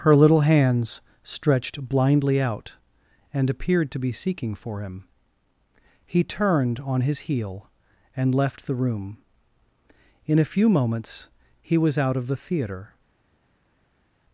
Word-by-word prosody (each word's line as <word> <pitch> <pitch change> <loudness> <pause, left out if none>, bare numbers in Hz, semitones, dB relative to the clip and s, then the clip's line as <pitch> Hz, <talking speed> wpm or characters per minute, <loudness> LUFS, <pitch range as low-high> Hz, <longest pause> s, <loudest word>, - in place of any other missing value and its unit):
Her 155 -3 +7
little 155 +2 +8
hands 130 -7 +3 0.2
stretched 135 -1 -2
blindly 135 +1 +3
out, 120 -6 -4 0.6
and 135 -1 +1
appeared 170 -1 0
to 140 - -6
be 130 0 -2
seeking 130 - -4
for 105 +1 -9
him. 95 -2 -11 1.0
He 175 0 +1
turned 150 - 0
on 135 -2 -2
his 145 +4 -3
heel 105 -8 -5 0.5
and 130 0 +1
left 135 -7 -1
the 140 - -3
room. 110 -5 -4 1.1
In 155 0 +3
a 155 - 0
few 210 +4 +4
moments 115 - -1 0.3
he 165 - 0
was 160 -3 +2
out 130 -2 0
of 125 - -3
the 135 +1 -3
theatre. 105 - -6
135 Hz, 135 wpm, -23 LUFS, 120-150 Hz, 1.1 s, little